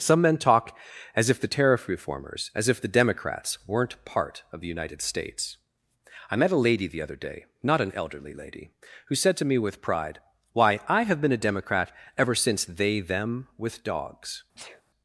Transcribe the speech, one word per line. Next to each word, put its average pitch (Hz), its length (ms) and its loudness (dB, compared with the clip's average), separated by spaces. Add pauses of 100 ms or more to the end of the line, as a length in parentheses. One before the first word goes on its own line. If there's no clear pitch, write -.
Some 165 200 6
men 160 160 4
talk 117 380 4 (400)
as 113 140 4
if 131 100 2
the - 80 -2
tariff 131 400 2
reformers, 71 680 -8
as 107 120 0
if 123 140 2
the 117 60 -6
Democrats, - 800 0
weren't 117 360 -2
part - 380 -4 (120)
of 82 80 -14
the 87 60 -8
United 78 340 -8
States. - 560 -6 (760)
I 101 60 0
met 180 160 4
a 131 140 4
lady 101 200 2
the 80 140 -8
other 73 160 -8
day, 73 300 -12 (160)
not 147 180 2
an 98 100 -2
elderly 73 420 -8
lady, 71 360 -16 (380)
who 143 80 -2
said 185 240 2
to 160 60 -2
me 135 140 2
with 104 220 -2
pride: 78 400 -4 (320)
"Why, 107 360 6
I 208 140 4
have 185 180 0
been 147 100 2
a 113 160 0
Democrat 98 460 -2 (240)
ever 123 180 2
since 110 300 0
they 101 340 -2
them 104 480 -4 (100)
with - 280 -8
dogs." - 580 -8 (640)